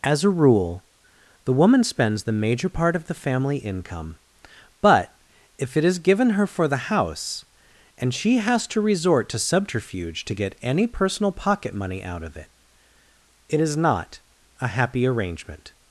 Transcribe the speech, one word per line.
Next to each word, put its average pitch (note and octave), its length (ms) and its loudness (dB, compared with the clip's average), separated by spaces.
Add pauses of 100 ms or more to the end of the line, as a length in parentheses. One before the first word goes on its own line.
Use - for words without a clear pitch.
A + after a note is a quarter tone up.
As D3 200 2
a G3+ 80 4
rule, G#2+ 520 4 (600)
the C3 80 0
woman G#3+ 300 6
spends G#2+ 400 0
the - 80 -4
major A2+ 380 0
part E3+ 260 0
of E3 100 -6
the - 80 -8
family C#3 440 -2
income, F2 600 -8 (640)
but D3+ 300 6 (480)
if C3 180 -4
it D3+ 80 2
is F3+ 140 2
given G3 320 4
her G3+ 160 0
for E3 200 -2
the C3+ 220 -4
house G2+ 560 -4 (540)
and B2 120 -2
she A3+ 260 0
has A3+ 280 0
to - 160 -4
resort F3 480 2
to A2+ 80 -6
subterfuge G2+ 880 -4
to - 80 -6
get G2 300 -4
any D#3 240 0
personal G3+ 440 -2
pocket - 440 -4
money F#2+ 280 -6
out F2 200 -8
of D#2+ 120 -12
it, D2+ 120 -16 (1000)
it D3+ 140 0
is D3+ 160 -2
not C#3+ 440 0 (380)
a B2 100 -4
happy B2 360 0
arrangement. F#2 680 -4 (180)